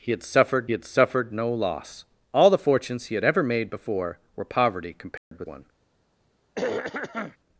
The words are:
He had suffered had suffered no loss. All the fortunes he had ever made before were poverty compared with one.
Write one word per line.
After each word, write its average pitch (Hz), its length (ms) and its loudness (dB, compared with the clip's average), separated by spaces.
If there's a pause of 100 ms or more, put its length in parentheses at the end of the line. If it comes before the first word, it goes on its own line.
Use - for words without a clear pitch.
He - 60 -6
had 113 140 -2
suffered 127 480 2
had 110 140 -4
suffered 123 500 0
no 113 180 -4
loss. 95 540 -6 (280)
All 165 160 8
the 196 80 8
fortunes 127 500 0
he 107 100 -4
had 98 80 0
ever 156 180 2
made 117 260 -2
before 92 500 -6 (180)
were 104 80 -8
poverty 90 500 0
compared - 460 -16
with 87 100 -10
one. 69 180 -16 (2000)